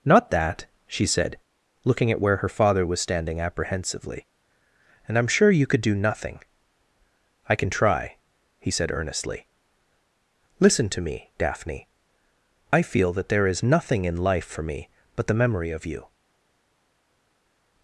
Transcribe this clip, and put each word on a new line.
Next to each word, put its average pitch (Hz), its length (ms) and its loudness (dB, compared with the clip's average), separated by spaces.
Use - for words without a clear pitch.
"Not 180 280 6
that," 80 340 -2
she - 180 -2
said, - 320 -2
looking 123 280 2
at - 100 0
where 101 160 4
her 95 120 -2
father 98 360 2
was 85 140 -2
standing 82 400 -4
apprehensively. - 840 -6
"And 110 100 -4
I'm 120 100 2
sure 208 240 6
you 147 160 4
could 127 140 2
do 107 140 2
nothing." - 440 -4
"I 110 80 2
can - 140 -4
try," 92 480 0
he - 120 -4
said - 200 -4
earnestly. - 560 -8
"Listen 120 300 4
to - 120 -6
me, 76 360 -8
Daphne. 73 500 -6
I 165 100 4
feel 90 320 0
that 92 160 -6
there 104 180 2
is 92 160 -2
nothing 123 420 0
in 85 120 -2
life 90 280 0
for - 180 -10
me 78 260 -8
but - 120 -4
the 110 60 0
memory 107 380 0
of 80 140 -8
you. 78 220 -10